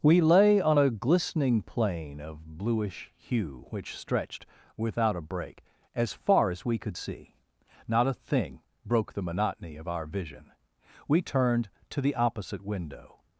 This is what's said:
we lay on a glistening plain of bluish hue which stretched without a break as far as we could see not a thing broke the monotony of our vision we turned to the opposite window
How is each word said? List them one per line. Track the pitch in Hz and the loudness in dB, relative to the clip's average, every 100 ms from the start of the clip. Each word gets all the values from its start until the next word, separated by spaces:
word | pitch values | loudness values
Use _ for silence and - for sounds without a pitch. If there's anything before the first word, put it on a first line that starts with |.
we | 151 175 | 6 6
lay | 160 180 208 208 | 6 6 6 6
on | 156 147 | 4 4
a | 143 | 4
glistening | 107 120 175 - 151 135 113 | 2 2 2 2 0 2 2
plain | - - 107 85 76 71 | 0 -2 0 0 -6 -8
of | 76 78 80 80 | -10 -10 -14 -6
bluish | 107 113 104 - - | -2 0 -2 -6 -18
hue | _ - 120 85 65 - | _ -4 -2 -2 -8 -8
which | 104 - - | -8 -8 -14
stretched | - 123 80 - - _ _ - | -2 -2 -2 -12 -16 _ _ -6
without | 113 113 113 90 | -4 0 0 0
a | |
break | 80 92 78 - _ _ _ - | -4 -6 -6 -12 _ _ _ -4
as | 117 | -4
far | - - 190 104 | -2 2 4 4
as | 87 | 0
we | 123 113 | -2 -2
could | 113 | -4
see | 90 - 80 - _ _ _ _ - - | -8 -8 -10 -14 _ _ _ _ -20 0
not | 117 127 | 2 2
a | |
thing | 135 - 135 85 69 _ _ | -2 -2 0 0 -8 _ _
broke | 104 117 107 | 0 0 0
the | - | -4
monotony | 90 87 104 - 85 76 | -2 0 0 -2 -12 -10
of | 87 | -6
our | 85 78 | -6 -4
vision | 95 80 - - _ _ _ _ - - | -6 -6 -12 -20 _ _ _ _ -20 0
we | 160 | 0
turned | - 135 123 120 113 _ _ | 0 0 2 2 -2 _ _
to | - | -4
the | 135 | -2
opposite | 131 120 - - 98 | 0 0 -2 -8 -8
window | 101 98 80 65 64 - _ | -4 -6 -6 -10 -16 -20 _